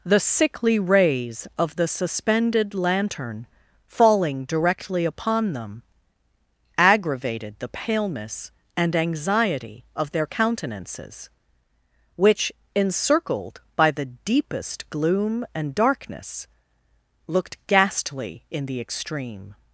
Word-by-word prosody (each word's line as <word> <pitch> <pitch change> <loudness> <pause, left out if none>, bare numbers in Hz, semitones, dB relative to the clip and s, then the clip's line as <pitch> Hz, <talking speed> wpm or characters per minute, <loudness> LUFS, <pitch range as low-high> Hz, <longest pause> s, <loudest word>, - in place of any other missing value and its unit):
The 205 +3 +5
sickly 230 - +2
rays 160 - +3
of 165 -2 0
the 170 0 +1
suspended 215 +5 +1
lantern 180 - -2 0.4
falling 185 - +4
directly 175 +4 0
upon 220 +5 -1
them, 115 -2 -10 0.9
aggravated 135 - +3
the 125 - -6
paleness 175 - -4 0.2
and 170 0 +1
anxiety 160 - 0
of 155 -2 -3
their 160 -2 0
countenances: 220 - -4 0.9
which, 200 +1 +4 0.2
encircled 290 - +1
by 160 -1 +6
the 145 -1 -5
deepest 195 - -3
gloom 200 +10 0
and 150 -3 -5
darkness, 255 +5 -1 0.8
looked 185 +2 -2
ghastly 190 - +2
in 145 -4 -5
the 130 -2 -5
extreme. 115 - -7
170 Hz, 95 wpm, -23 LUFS, 135-205 Hz, 0.9 s, by